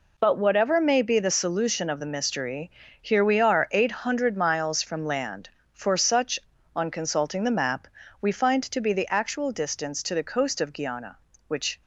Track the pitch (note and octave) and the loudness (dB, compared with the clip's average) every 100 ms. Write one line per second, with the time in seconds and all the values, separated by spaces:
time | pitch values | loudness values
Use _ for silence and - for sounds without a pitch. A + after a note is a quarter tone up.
0 | _ _ A3 F#3 G3+ G3+ A#3 E4 D#4 C4+ | _ _ 2 4 4 4 4 4 4 2
1 | A3 A3+ F#3+ - F3+ F3+ A#3 - E3+ C#3+ | 4 2 2 0 -2 0 -2 -2 -4 -4
2 | D3+ C#3+ - C#3 B2+ C3+ E3 - - - | -4 -4 -4 -4 -6 -6 -10 -16 -20 -20
3 | - G#3 G#3 G#3 A3+ F3 - G3 A#3+ - | 0 2 4 4 4 4 2 2 0 0
4 | B3 A#3+ B3 G3 E3+ D#3+ D#3 D#3 - D#3+ | -4 0 0 2 0 2 0 -2 -4 -6
5 | D#3 C#3 A#2+ G2 - _ _ _ G3+ F#3 | -2 -2 -4 -8 -16 _ _ _ 0 2
6 | - A#3 B3+ - _ _ _ E3+ E3 E3 | 2 0 0 -8 _ _ _ -4 -4 -4
7 | D#3+ D#3+ D3+ F#3 A#3 G#3+ B2+ C3 - - | -2 0 0 -2 0 2 0 -2 -8 -20
8 | - - G3+ G3 B3+ C4 B3+ B3+ A3 F#3+ | -20 -4 -4 2 2 2 0 -2 0 0
9 | - G3 A3 - C#4+ G#3+ D3 - C#3+ D3 | 0 -2 -2 -4 -4 -2 -4 -4 -6 -6
10 | - E3+ D3+ B3 C4+ - D3 C#3+ C#3 B2 | -4 -4 -2 -2 0 0 -4 -4 -6 -6
11 | A2 - _ _ _ D3 - - | -10 -16 _ _ _ -6 -4 -8